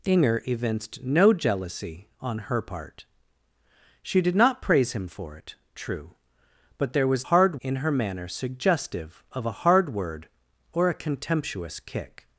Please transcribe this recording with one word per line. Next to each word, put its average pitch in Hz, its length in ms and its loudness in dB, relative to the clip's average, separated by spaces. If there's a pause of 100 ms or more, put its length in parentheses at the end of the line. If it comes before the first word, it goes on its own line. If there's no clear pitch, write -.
Inger 151 420 4
evinced 117 560 -4
no 165 300 6
jealousy 95 720 -4 (120)
on 117 200 -6
her 113 220 -2
part. 80 440 -12 (960)
She - 200 0
did 175 140 0
not 233 260 4
praise 139 320 2
him 98 140 -6
for 78 300 -12
it, - 200 -18 (200)
true, 82 400 -8 (640)
but 131 160 -4
there 135 140 2
was 131 220 0
hard 175 320 4
in 135 160 -2
her 147 140 -2
manner 95 380 -2
suggestive 127 1040 -2
of 120 120 -6
a 113 60 0 (120)
hard 175 300 4
word 82 360 -6 (440)
or 180 160 0
a 165 60 -2
contemptuous 139 840 -4
kick. - 460 -10 (120)